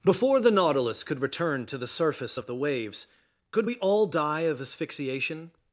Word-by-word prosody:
Before 255 +8 +4
the 240 -1 +6
Nautilus 145 - +2
could 150 -4 -6
return 140 -3 -1
to 135 - -4
the 125 - -7
surface 135 -3 0
of 130 - -5
the 120 - -8
waves, 125 -6 -3 0.4
could 225 +1 +1
we 235 +2 -3
all 205 0 +3
die 150 -2 0
of 160 -4 -1
asphyxiation? 150 +3 -3
150 Hz, 180 wpm, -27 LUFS, 130-190 Hz, 0.4 s, the